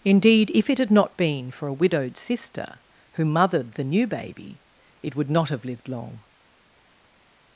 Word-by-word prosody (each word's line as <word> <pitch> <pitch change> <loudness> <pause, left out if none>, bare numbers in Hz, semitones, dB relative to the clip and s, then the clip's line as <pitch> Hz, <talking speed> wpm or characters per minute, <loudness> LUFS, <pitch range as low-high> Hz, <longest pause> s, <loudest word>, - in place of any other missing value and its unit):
Indeed, 215 +2 +6
if 220 +6 +3
it 265 - +1
had 255 -5 +1
not 205 -1 +4
been 145 -8 -2
for 145 +3 -10
a 140 - -5
widowed 145 -4 0
sister, 245 -1 -7 0.4
who 160 - -1
mothered 160 - +1
the 140 - -6
new 200 - +1
baby, - - -11 0.4
it 150 -2 -8
would 150 -1 -2
not 165 0 +1
have 135 -7 -6
lived 125 0 -11
long. 115 -3 -11
160 Hz, 165 wpm, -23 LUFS, 135-200 Hz, 0.4 s, Indeed